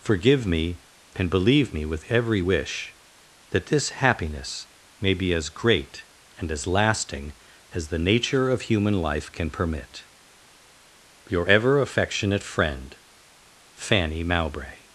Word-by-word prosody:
Forgive 120 +3 +3
me! 85 0 -2 0.3
and 90 -2 -1
believe 120 - +4
me 75 -1 -5
with 80 +5 -7
every 115 -4 +2
wish 95 +2 -2 0.5
that - - -1
this - - +1
happiness 75 -5 -1 0.3
may 95 -1 +2
be 90 -1 -1
as 80 -2 -1
great 80 - 0 0.3
and 85 - -7
as 75 +1 -5
lasting 90 -7 0 0.4
as 85 -4 -6
the 85 0 -3
nature 120 +6 +3
of 125 - 0
human 105 -3 +1
life 75 -2 -4
can - - -4
permit, 80 -4 -6 1.2
"Your 85 +1 -2
ever 120 +8 +6
affectionate 100 -5 0
friend, 70 -9 -3 0.8
"FANNY 80 +1 0
MOWBRAY." 85 -3 -3
90 Hz, 130 wpm, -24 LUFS, 80-110 Hz, 1.2 s, ever